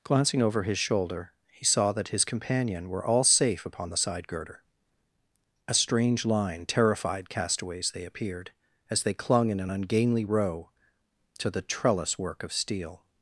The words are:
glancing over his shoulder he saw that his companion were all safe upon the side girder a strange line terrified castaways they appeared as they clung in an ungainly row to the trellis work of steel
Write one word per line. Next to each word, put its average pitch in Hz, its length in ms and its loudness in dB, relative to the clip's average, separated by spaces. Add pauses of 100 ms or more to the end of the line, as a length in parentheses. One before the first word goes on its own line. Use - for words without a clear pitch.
glancing 139 380 2
over 110 220 2
his 95 160 -2
shoulder 90 540 -2 (180)
he - 120 -18
saw 104 280 4
that 104 180 -4
his - 160 0
companion 113 640 -2
were 92 160 -4
all 120 180 4
safe 120 420 4
upon 90 240 -8
the 90 80 -4
side 87 300 -2
girder - 360 -8 (1040)
a - 60 -4
strange 120 520 2
line 98 400 0
terrified 98 640 0
castaways 90 640 -4
they 90 120 -10
appeared 90 480 -6 (380)
as - 140 0
they 101 100 2
clung 117 360 4
in 101 100 0
an 92 120 -4
ungainly 110 560 2
row 98 460 0 (680)
to 107 100 -2
the 92 120 -2
trellis - 560 0
work 90 260 -6
of 85 100 -8
steel 90 500 -6 (180)